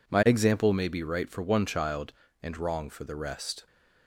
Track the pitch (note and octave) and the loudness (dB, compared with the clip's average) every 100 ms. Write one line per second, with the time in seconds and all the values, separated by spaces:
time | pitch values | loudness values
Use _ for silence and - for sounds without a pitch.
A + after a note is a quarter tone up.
0 | _ G2+ A2 A#2+ A2 G#2+ G#2+ F#2+ F#2 E2+ | _ 4 6 6 4 4 4 2 0 -4
1 | D#2 F2 - - F2+ G#2+ F#2+ E2+ D2+ D2 | -4 -4 -4 -6 0 0 0 -2 -2 -4
2 | D2 _ _ _ E2 D#2+ E2+ E2 D2+ - | -8 _ _ _ -10 -6 -4 -4 -8 -12
3 | C#2+ D2+ D2 - - - _ _ _ _ | -12 -8 -8 -8 -10 -12 _ _ _ _